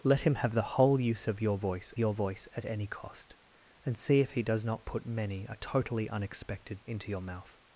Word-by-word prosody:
Let 135 0 +6
Him 155 -3 +5
have 120 -3 0
the 115 - +4
whole 135 +4 +6
use 115 -4 0
of 110 -1 -1
your 105 -2 +2
voice 95 -2 -3
your 110 -2 +3
voice 100 -2 -3
at - - -5
any 105 -2 -3
cost, - - -12 0.5
and 120 -5 -2
see 140 +3 +6
if 135 -1 +2
He 125 -3 +1
does 110 0 0
not 110 -1 -3
put - - -5
many 105 -4 -4
a - - -10
totally 115 -5 -1
unexpected 100 0 -5
into 105 -3 -6
your 95 -2 -4
mouth! 90 0 -11
110 Hz, 215 wpm, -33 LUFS, 100-120 Hz, 0.5 s, Let